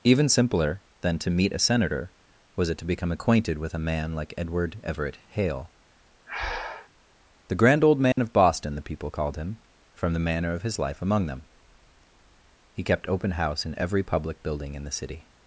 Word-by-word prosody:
Even 130 +5 +7
simpler 100 - +3 0.2
than 85 -2 0
to - - -3
meet 90 +3 +2
a - - -4
Senator 115 -6 +3 0.4
was 90 -2 +1
it 80 - -2
to - - -11
become 90 0 -2
acquainted 105 -4 +2
with 80 +1 -6
a 80 0 -3
man 80 0 -2
like 75 0 -7
Edward 85 +3 -3
Everett 75 -4 -5
Hale. - - -3 1.8
"The - - -1
Grand 140 +7 +7
Old 150 -3 +7
Man 130 -1 +4
of 115 - -5
Boston," 75 -1 +4
the 75 - -9
people - - -7
called 75 0 -4
him, 95 +8 -7 0.3
from 85 -2 -2
the 85 0 -1
manner 85 +1 0
of 85 +1 -4
his 115 -2 -3
life 70 +5 -4
among 100 -1 +2
them. 65 -3 -9 1.3
He - - -7
kept - - 0
open 95 +1 -1
house 80 -3 -2
in - - -7
every 95 +2 0
public 80 -2 -3
building 70 -2 -6
in 70 0 -10
the 75 - -10
city. - - -7
85 Hz, 185 wpm, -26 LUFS, 80-105 Hz, 1.8 s, Even